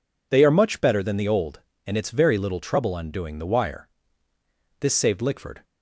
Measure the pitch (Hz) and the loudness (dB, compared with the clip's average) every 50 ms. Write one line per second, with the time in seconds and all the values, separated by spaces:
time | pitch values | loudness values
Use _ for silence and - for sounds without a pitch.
0 | _ _ _ _ _ _ 131 131 147 143 147 185 220 220 - - - 135 107 101 | _ _ _ _ _ _ 4 6 6 6 6 4 2 2 0 0 2 2 2 2
1 | 95 107 101 101 104 101 110 101 82 76 73 - _ _ _ _ _ - 101 110 | 0 -2 -2 -2 0 0 0 0 0 -4 -8 -16 _ _ _ _ _ -4 -4 -4
2 | 101 - 113 123 165 160 117 101 98 101 92 87 - - - 139 120 101 90 85 | -4 -4 0 2 2 4 2 0 -2 -4 -6 -6 -6 -4 -4 -2 -2 -2 -4 -4
3 | 82 78 76 98 85 78 76 76 80 90 107 123 110 80 - - - _ _ _ | -8 -8 -6 -6 -8 -6 -8 -8 -4 -2 0 0 0 -2 -6 -10 -18 _ _ _
4 | _ _ _ _ _ _ _ _ _ _ _ _ _ _ _ _ - 143 - - | _ _ _ _ _ _ _ _ _ _ _ _ _ _ _ _ -4 -2 -2 0
5 | - 117 101 92 117 139 135 - - - - - _ _ _ _ | 0 0 0 0 -2 -4 -4 -6 -10 -16 -16 -16 _ _ _ _